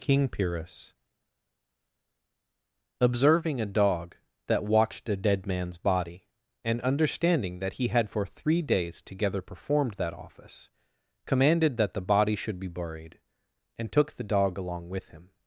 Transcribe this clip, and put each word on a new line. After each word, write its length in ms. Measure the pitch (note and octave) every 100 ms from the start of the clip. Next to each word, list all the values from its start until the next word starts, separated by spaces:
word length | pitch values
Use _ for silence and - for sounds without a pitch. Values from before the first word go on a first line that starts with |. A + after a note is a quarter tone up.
King 280 | - C#3 C3+
Pyrrhus 640 | - F2+ E2+ D#2+ - - _ _ _ _ _ _ _ _ _ _ _ _ _ _ _ _ _ _ _ _ _
observing 600 | B2 A#2+ C#3 E3 D#3+ C3
a 60 | G#2+
dog 480 | G2 G2+ E2+ E2+ - _ _ -
that 160 | G#2+
watched 440 | G#2 G#2+ A2 - -
a 80 |
dead 300 | G2 G#2 G2+
man's 320 | F#2+ F2+ F2+ E2+
body, 500 | G2+ F#2 F2 E2+ _ _ _ _
and 180 | A#2 A#2
understanding 800 | B2+ C#3 A#2+ - E3+ E3 F#2+ F2+
that 140 | F#2+
he 180 | - A#2+
had 200 | A#2+ A2
for 160 | G#2+ G2
three 360 | - D3+ E3
days 400 | C#3+ G2+ F2 -
together 400 | - G2 G#2 G2
performed 540 | - - - D3 C3+ -
that 180 | E2+
office, 560 | E2+ F2 - - - - _ _ _ _ _ -
commanded 500 | C3 C#3 E3+ D#3+ A2+
that 180 | G#2
the 80 | G#2
body 320 | F#2 G2+ G#2+
should 260 | G#2+ - F#2
be 80 | F#2
buried, 520 | F2 E2+ D#2+ D#2+ - _ _ _ _ _ -
and 160 | A2+
took 200 | D3 D3
the 120 | -
dog 320 | G#2+ G2+ G2 F#2
along 320 | F2+ F2 E2+
with 220 | F#2 -
him. 220 | E2 F2+ _